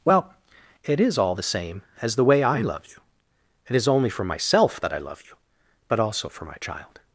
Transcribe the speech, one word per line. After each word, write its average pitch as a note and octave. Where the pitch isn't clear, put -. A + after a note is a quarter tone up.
Well, F#3+
it D3
is A3+
all F#2
the G2
same F2
as A#2
the C3
way C#3
I C3+
love D#2+
you; -
it A#2+
is B2
only C3+
for -
myself F#2+
that D#2+
I C#2+
love D2
you, -
but A2+
also G#2+
for -
my D2
child." -